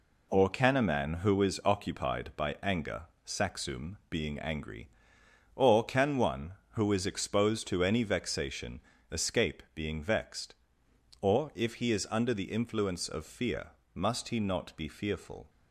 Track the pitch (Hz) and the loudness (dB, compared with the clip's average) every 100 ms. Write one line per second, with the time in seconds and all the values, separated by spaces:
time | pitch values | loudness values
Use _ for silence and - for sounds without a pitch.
0 | _ _ _ 98 95 - 127 139 101 73 | _ _ _ 4 4 6 4 4 2 2
1 | 71 82 104 98 98 - - 101 - - | 0 0 2 4 4 2 2 2 -2 -4
2 | 65 60 - - 73 - 98 90 69 53 | -4 -4 -8 -4 -4 -2 -2 -2 -4 -10
3 | - _ - - 98 - - 64 78 104 | -12 _ -12 -4 -4 -4 -8 -8 -10 -12
4 | _ 82 76 73 80 76 57 53 58 _ | _ -4 -4 -4 -4 -6 -8 -14 -16 _
5 | _ _ _ _ _ - 131 107 113 131 | _ _ _ _ _ 4 6 6 4 0
6 | 143 139 98 67 78 95 _ - 104 98 | 2 2 0 0 -10 -14 _ 0 2 2
7 | 92 - - 101 104 110 - 92 90 117 | 0 -4 -2 2 2 2 -2 2 4 4
8 | 104 90 - - 69 - 62 64 _ _ | 2 -2 -2 -4 -4 -6 -10 -14 _ _
9 | _ - - 123 95 - - - 78 78 | _ -4 0 2 0 -2 -16 -8 -6 -4
10 | 76 104 - - - - _ _ _ _ | 0 -2 -2 -12 -14 -16 _ _ _ _
11 | _ - 98 113 151 - 113 - 120 104 | _ -2 2 2 0 -2 -4 0 0 0
12 | - 110 120 107 92 107 117 110 101 87 | 0 -2 0 -2 -2 -4 -2 0 0 -2
13 | - 78 - - 123 78 - _ _ - | -6 -8 -10 -6 -4 -4 -8 _ _ -2
14 | 98 123 - 120 101 90 - - 78 - | -2 -2 -4 -2 0 -2 -4 -8 -10 -4
15 | 104 92 - 50 - _ _ | -4 -4 -6 -16 -16 _ _